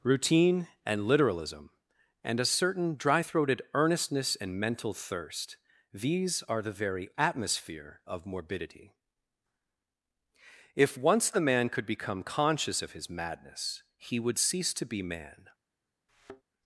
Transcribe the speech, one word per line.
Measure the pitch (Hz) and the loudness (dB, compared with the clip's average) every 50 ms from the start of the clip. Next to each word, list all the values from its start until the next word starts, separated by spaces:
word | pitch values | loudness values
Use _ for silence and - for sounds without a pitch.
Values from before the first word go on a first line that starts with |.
| - | 6
Routine | 120 135 131 - - 160 165 170 180 180 180 170 - _ _ _ | 4 4 4 4 4 6 8 8 6 6 2 0 -6 _ _ _
and | 104 107 104 101 | -2 -2 0 4
literalism | 107 139 147 147 113 92 85 78 76 78 73 73 - _ _ _ _ _ _ _ _ _ _ - | 4 6 6 6 4 2 0 -4 -8 -10 -12 -16 -20 _ _ _ _ _ _ _ _ _ _ -4
and | - 113 120 | -2 -2 0
a | 123 | 2
certain | - - - 180 180 190 185 175 170 156 | 2 2 2 2 0 2 0 -2 -2 -2
dry | 127 - 143 139 - | 0 2 4 4 4
throated | - - - 165 147 135 127 - - _ - | 2 2 0 2 2 2 0 -2 -2 _ 2
earnestness | 135 156 160 170 160 - - 143 139 131 - - | 2 4 4 2 0 0 -2 -2 -2 0 -2 -4
and | - 104 95 92 95 | -4 -4 -6 -2 -2
mental | 104 113 120 - - 113 95 | -2 -2 -2 -2 -4 -6 -6
thirst, | - - - 98 87 80 73 - - - - - _ _ _ _ _ _ _ | -6 -6 -6 -6 -6 -6 -8 -10 -10 -10 -10 -14 _ _ _ _ _ _ _
these | - 98 110 143 170 185 185 185 165 - - | -12 -4 -2 -2 0 0 0 -2 -4 -4 -4
are | - 117 110 | -2 -4 -2
the | 101 110 | -2 -4
very | 101 95 107 98 95 92 92 - _ | -4 -2 -2 -2 -2 -4 -6 -8 _
atmosphere | - 147 175 170 139 104 92 - - - - 82 78 73 76 - - _ | 0 0 0 0 -2 -2 -2 -2 -4 -6 -10 -12 -12 -14 -16 -20 -20 _
of | 98 95 90 85 | -10 -10 -8 -8
morbidity. | 101 92 92 82 80 101 87 82 - - - - - _ _ _ _ _ _ _ _ _ _ _ _ _ _ _ _ _ _ _ _ _ _ _ _ _ _ _ _ _ _ - - - - - _ _ | -8 -8 -8 -6 -6 -6 -6 -6 -10 -12 -20 -20 -20 _ _ _ _ _ _ _ _ _ _ _ _ _ _ _ _ _ _ _ _ _ _ _ _ _ _ _ _ _ _ -20 -20 -20 -20 -20 _ _
If | - 139 135 - 131 | 4 4 4 4 2
once | 123 160 202 226 - - | 4 4 4 4 2 0
the | - 202 | 0 2
man | 165 135 127 123 120 117 | 4 4 4 4 2 2
could | - - 107 | 0 -4 -4
become | 104 110 - - - 101 95 | -4 -6 -4 -4 -4 -4 -4
conscious | - - - - 151 151 160 147 - - 90 - - | -6 -4 0 2 2 2 2 0 -2 -4 -4 -4 -6
of | 78 | -8
his | - 82 76 - | -10 -14 -12 -10
madness, | 85 85 85 85 78 - 69 - - - - - - - _ _ _ | -8 -6 -6 -6 -8 -10 -12 -18 -12 -10 -10 -10 -10 -12 _ _ _
he | _ - - 123 117 | _ -8 -4 -4 -2
would | 113 120 110 - | -2 0 0 0
cease | - - - 185 170 - - | 0 0 0 -2 -2 -4 -4
to | - 165 | -4 -6
be | 120 113 101 | -4 -4 -6
man. | 92 87 87 82 76 73 - - 92 - _ _ _ _ _ _ _ _ _ _ _ _ _ _ _ - 392 _ _ _ _ _ _ | -4 -6 -6 -8 -10 -16 -18 -20 -20 -20 _ _ _ _ _ _ _ _ _ _ _ _ _ _ _ -20 -20 _ _ _ _ _ _